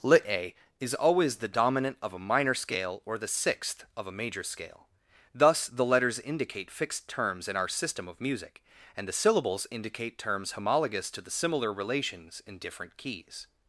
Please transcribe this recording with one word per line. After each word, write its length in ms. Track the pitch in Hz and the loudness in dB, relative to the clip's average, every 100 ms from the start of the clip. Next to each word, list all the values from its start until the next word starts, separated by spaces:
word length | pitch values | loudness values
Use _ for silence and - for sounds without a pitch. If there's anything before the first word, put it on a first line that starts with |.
Lit 220 | 127 160 | 8 6
a 300 | 208 95 90 _ _ _ | 6 -4 -4 _ _ _
is 160 | 123 | -4
always 420 | 139 151 175 156 107 | 4 6 6 4 0
the 100 | 110 | -2
dominant 500 | 117 120 135 135 - | 2 4 2 -2 -4
of 120 | 104 | -6
a 60 | 92 | -6
minor 360 | 95 127 135 | 0 2 2
scale 480 | 123 - 123 92 95 | 0 -2 -2 -2 -6
or 120 | - 110 | -6 -6
the 100 | 107 | -4
sixth 580 | - 175 - - - - | 0 0 -2 -6 -8 -10
of 120 | - 95 | -10 -8
a 40 | |
major 300 | 95 117 101 | -6 -6 -6
scale. 460 | - - 82 - - _ _ - _ | -8 -10 -12 -14 -20 _ _ -20 _
Thus 340 | 123 147 165 - | 6 6 6 -2
the 180 | 123 | 0
letters 340 | 123 127 123 113 | 4 6 4 0
indicate 520 | 123 156 120 104 92 | -6 -4 -4 -6 -12
fixed 360 | - 151 - - | -6 -6 -6 -8
terms 420 | - 110 90 87 | -2 -2 -2 -4
in 80 | 95 | -2
our 120 | 92 | -2
system 400 | - - - 90 | -2 -4 -4 -8
of 120 | 87 | -6
music, 440 | 131 120 82 - _ - - - | -4 -4 -8 -18 _ -20 -14 -10
and 100 | 98 | -6
the 60 | |
syllables 540 | - 214 220 117 98 - | 4 4 4 2 -2 -4
indicate 480 | 120 110 - 117 - | -8 -8 -6 -8 -6
terms 340 | 110 98 95 | -4 -2 -4
homologous 580 | - 101 143 143 101 - | -4 2 2 2 -4 -6
to 100 | - | -12
the 80 | 90 | -8
similar 420 | - 170 156 113 | -2 0 0 0
relations 680 | 101 101 139 131 90 82 - - | -2 -2 -2 -2 -8 -16 -18 -14
in 120 | 92 | -10
different 380 | 87 - 87 - | -10 -10 -14 -10
keys. 500 | - 92 - - - _ | -10 -10 -12 -18 -18 _